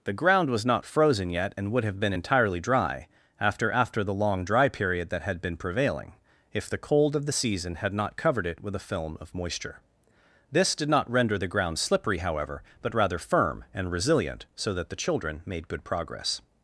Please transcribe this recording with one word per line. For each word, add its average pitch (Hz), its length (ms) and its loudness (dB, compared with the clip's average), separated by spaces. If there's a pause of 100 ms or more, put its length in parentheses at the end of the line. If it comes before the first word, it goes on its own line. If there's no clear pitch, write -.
The - 100 -2
ground 175 360 4
was 113 160 2
not 123 200 4
frozen 131 440 4
yet 87 260 -2
and 101 160 -2
would 120 120 2
have 98 160 -2
been 101 140 2
entirely 95 500 2
dry, 85 480 0 (320)
after 104 320 0
after 113 320 2
the 98 100 -2
long 98 300 2
dry 120 240 4
period 90 400 -2
that 87 140 -4
had 90 180 -4
been 87 160 -4
prevailing, 92 580 -4 (380)
if - 160 -4
the 107 100 -2
cold 147 380 2
of 143 100 -2
the 147 60 -4
season 90 460 -2
had 101 180 -4
not 104 220 -4
covered 123 280 0
it 85 160 -6
with 101 140 -8
a - 140 -10
film 80 300 -6
of - 140 -16
moisture. 87 480 -8 (720)
This 180 240 2
did 147 140 -4
not 147 200 2
render 117 300 2
the 95 80 -2
ground 87 320 0
slippery, 117 400 0
however, 73 440 -4 (200)
but 113 120 -4
rather 92 240 2
firm 80 540 0
and 92 160 -4
resilient 87 580 0 (100)
so - 160 -4
that 87 160 -4
the - 100 -10
children 82 460 -2
made 82 240 -8
good 80 160 -6
progress. - 560 -4 (220)